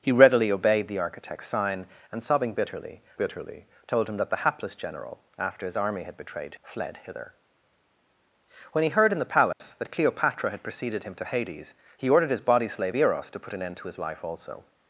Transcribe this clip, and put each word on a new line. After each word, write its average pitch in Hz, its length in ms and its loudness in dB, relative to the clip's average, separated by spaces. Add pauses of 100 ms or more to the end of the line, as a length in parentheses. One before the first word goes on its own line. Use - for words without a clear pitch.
He 139 100 0
readily 120 400 10
obeyed 107 360 2
the 101 100 -4
architect's - 480 -6
sign 98 400 -2 (260)
and, 113 120 -8
sobbing 127 320 0
bitterly 95 480 -6 (140)
bitterly, 82 520 -6 (180)
told 113 220 0
him 104 80 -6
that - 140 -2
the 92 120 -2
hapless - 320 0
general, 76 460 -10 (180)
after 95 260 -6
his 90 120 -6
army 101 260 -2
had 87 140 -12
betrayed - 440 -10
fled - 440 -10
hither. - 280 -12 (1400)
When 160 120 2
he 160 60 2
heard 214 220 4
in 175 60 0
the 139 80 -2
palace - 540 2
that - 120 -8
Cleopatra 131 600 0
had 101 100 -10
preceded 107 420 -6
him 98 120 -10
to 92 80 -8
Hades, 104 500 -6 (240)
he 127 120 -2
ordered 156 200 6
his 117 120 0
body 120 260 4
slave 95 280 -4
Eros 113 360 0
to 95 100 -12
put - 140 -10
an 95 80 -6
end 90 160 -8
to - 100 -10
his 85 100 -10
life 80 240 -8
also. - 420 -10 (260)